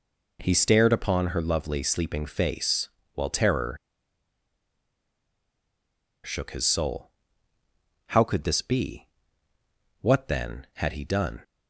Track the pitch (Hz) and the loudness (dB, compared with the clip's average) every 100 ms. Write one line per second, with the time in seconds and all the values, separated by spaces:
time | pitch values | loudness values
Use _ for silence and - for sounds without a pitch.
0 | _ _ _ - - 90 - 110 113 113 | _ _ _ -6 0 2 4 6 6 4
1 | - 92 90 87 82 82 76 73 76 - | 2 2 2 0 0 0 0 -4 -2 -2
2 | 82 76 76 - 85 - - - - _ | -2 -4 -4 -2 -2 -2 -4 -4 -6 _
3 | _ - 69 - 107 73 58 71 _ _ | _ -6 -4 2 2 2 -2 -8 _ _
4 | _ _ _ _ _ _ _ _ _ _ | _ _ _ _ _ _ _ _ _ _
5 | _ _ _ _ _ _ _ _ _ _ | _ _ _ _ _ _ _ _ _ _
6 | _ _ - - 69 67 - - 73 58 | _ _ -10 -8 -8 -4 -2 0 -2 -4
7 | - _ _ _ _ _ _ _ _ _ | -12 _ _ _ _ _ _ _ _ _
8 | _ 113 113 92 82 - - 127 78 - | _ 2 4 2 0 -2 -2 -2 -2 -8
9 | _ _ _ _ _ _ _ _ _ _ | _ _ _ _ _ _ _ _ _ _
10 | - 131 - 69 58 58 - - 76 73 | 2 2 2 -4 -4 -10 -14 -4 -4 -4
11 | 69 98 78 55 - _ | -4 -2 -2 -6 -18 _